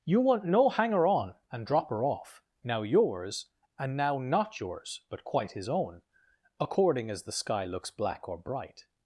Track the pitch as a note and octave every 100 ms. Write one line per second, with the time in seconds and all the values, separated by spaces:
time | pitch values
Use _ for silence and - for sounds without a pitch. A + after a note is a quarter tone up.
0 | - G#3 C4 A#3 F#3+ G3 C4 - A#3 G3+
1 | E3 F3+ F#2+ - _ A#2+ A2 D3 - A2
2 | C3+ A2+ - - _ _ A#2+ A2+ G#2+ E3+
3 | G3+ F#2 F#2 - - _ _ - C#3 C3+
4 | C#3+ C#3 B2+ F3+ G#3+ - G2 F2 - -
5 | _ G2 - C#3 G#2 G#2 F#2+ F3 A2+ F2
6 | _ _ _ _ _ _ D#3 - F#3 C3
7 | A2+ G2 G#2+ - - G#2+ F#2 F#2 - -
8 | G#2 - - E2+ - C3 F2 - _ _